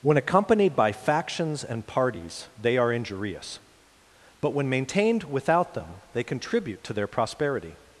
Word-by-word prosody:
When 145 +3 +5
accompanied 195 - +4
by 110 -1 +5
factions 155 - -1
and 115 -3 -7
parties 110 -12 -3
they 120 +3 +2
are 120 -1 +4
injurious; 105 -5 -6 0.8
but 150 - 0
when 140 -1 0
maintained 190 - +2
without 160 +5 +1
them 85 +2 -9 0.2
they 120 - -1
contribute 155 - -4
to - - -7
their 105 -1 -2
prosperity. 115 - -2
130 Hz, 145 wpm, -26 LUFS, 115-165 Hz, 0.8 s, When